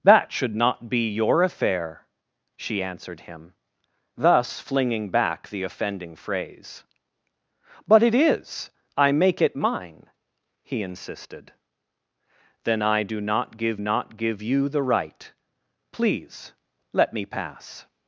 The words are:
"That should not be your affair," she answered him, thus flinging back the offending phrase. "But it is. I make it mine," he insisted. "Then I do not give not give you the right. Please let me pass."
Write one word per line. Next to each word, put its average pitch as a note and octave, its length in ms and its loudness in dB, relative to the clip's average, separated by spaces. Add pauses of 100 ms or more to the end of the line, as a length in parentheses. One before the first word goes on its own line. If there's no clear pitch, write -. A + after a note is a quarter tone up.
"That G3 280 8
should A#2 240 -2
not A#2+ 340 0
be A#2 200 0
your A2 340 2
affair," F#2 640 -2 (480)
she G2+ 260 -6
answered F2+ 400 -10
him, E2 320 -16 (640)
thus C3+ 440 2
flinging A#2+ 500 0
back F2+ 400 0
the G2 140 -4
offending F#2 520 -6
phrase. F2+ 680 -8 (1040)
"But G#3 160 8
it A3+ 120 4
is. - 560 0 (260)
I C#3+ 140 4
make F3 300 2
it D#3 140 2
mine," F#2 540 -6 (540)
he A#2 180 -4
insisted. F2+ 720 -10 (1120)
"Then A2 180 0
I G#2+ 220 2
do G#2+ 160 -4
not G#2+ 380 -2
give A2+ 260 -2
not G#2+ 380 -2
give A2 260 -4
you C#3 280 0
the C#3+ 140 -2
right. G2+ 500 -2 (580)
Please C#3 600 -4 (400)
let - 200 2
me G#2+ 120 -4
pass." - 600 -12 (220)